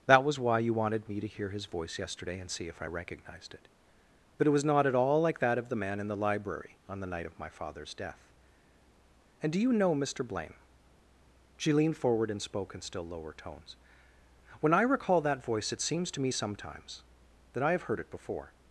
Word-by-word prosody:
That 130 0 +11
was 150 -1 +1
why 120 -2 +3
you 115 0 +2
wanted 110 -1 0
me 105 0 -5
to 105 - -4
hear 100 0 -6
his 105 +1 -7
voice 80 -5 -6
yesterday 90 0 -6
and 90 -1 -13
see 85 - -4
if 85 - -13
I 80 - -5
recognized 85 +2 -10
it. - - -20 0.7
But 150 - +4
it - - +8
was 145 0 +4
not 145 -2 +5
at 130 -2 +3
all 140 +5 +5
like 165 -1 +2
that 120 -1 +3
of 120 0 -4
the 125 - -2
man 100 -1 -3
in 100 - -5
the 105 - -3
library 105 0 -3
on 95 +1 -9
the 95 - -6
night 85 -2 -6
of 80 - -17
my - - -9
father's - - -10
death. - - -11 1.1
And 155 0 0
do 185 - +1
you 250 +3 +4
know, 190 -8 +5
Mister 140 -1 -2
Blaine" 95 -10 -7 1.0
she 155 - +2
leaned 155 +1 +4
forward 115 -6 +2
and 105 -1 -4
spoke 100 -2 -6
in - - -14
still 85 - -7
lower 80 -2 -10
tones - - -15 0.8
"when 155 +1 +4
I 170 - +8
recall 235 -8 +4
that 140 -4 0
voice, 110 -3 -1
it - - -3
seems 170 +4 0
to - - -6
me, 130 -1 +1
sometimes, 105 -5 -5 0.5
that - - -2
I - - +4
have - - 0
heard - - -2
it - - -12
before. - - -9
115 Hz, 220 wpm, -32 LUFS, 100-145 Hz, 1.1 s, That